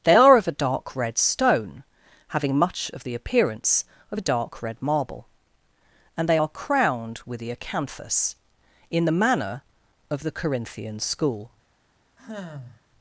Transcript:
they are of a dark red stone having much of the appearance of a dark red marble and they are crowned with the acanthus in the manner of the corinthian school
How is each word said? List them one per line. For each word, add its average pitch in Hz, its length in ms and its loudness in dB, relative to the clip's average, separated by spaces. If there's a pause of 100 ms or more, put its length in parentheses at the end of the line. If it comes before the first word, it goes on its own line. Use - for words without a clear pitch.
they 165 120 6
are 262 200 10
of 220 120 2
a 147 100 -4
dark - 380 -2
red 117 240 -2
stone 127 640 0 (460)
having 143 280 0
much 175 340 0
of - 120 -12
the 123 100 -6
appearance 120 720 0 (240)
of 208 100 -6
a 202 100 -4
dark 120 340 -2
red 113 200 -8
marble 143 460 -2 (880)
and 165 140 -2
they 165 80 4
are 156 140 2
crowned 127 760 -2
with 120 120 -8
the 117 140 -8
acanthus - 840 -6 (560)
in 165 140 2
the 160 80 2
manner 165 500 0 (480)
of 147 140 -4
the 156 80 -4
corinthian 113 680 -6
school 113 540 -4 (1500)